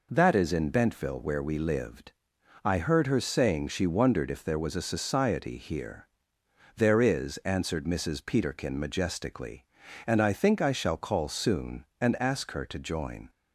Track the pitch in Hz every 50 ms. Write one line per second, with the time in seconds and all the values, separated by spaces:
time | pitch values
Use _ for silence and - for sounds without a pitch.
0 | _ _ 123 139 175 185 139 104 90 76 87 80 80 73 - 123 120 110 - -
1 | - 67 65 64 60 76 73 71 69 76 78 76 80 82 76 67 62 57 57 -
2 | - - _ _ _ _ _ _ _ _ - - _ 104 95 90 82 151 165 165
3 | 151 131 139 123 - - - 156 131 110 82 76 73 - - - 98 87 80 98
4 | 127 131 113 85 69 69 69 - - - 78 78 80 78 80 90 - - - 78
5 | - - - 135 135 120 90 65 - - 62 60 - - 82 71 60 55 52 -
6 | - _ _ _ _ _ _ _ _ _ _ _ - - _ - 113 107 107 110
7 | 123 113 87 67 65 71 76 - _ 95 95 92 85 - 90 80 69 80 87 85
8 | - 87 76 69 _ - - 117 87 71 67 - - 67 67 71 73 71 - 90
9 | 90 80 - - - - _ - 65 57 55 - _ _ _ _ - - - -
10 | - - 117 110 107 104 98 - - 202 214 196 170 143 131 - - 90 82 -
11 | - - 110 87 76 71 - - - 127 98 71 62 60 62 62 - _ _ _
12 | 123 120 - - 123 131 139 - - - - 71 65 - - 76 69 - 82 80
13 | 71 64 58 55 55 53 _ _ _ _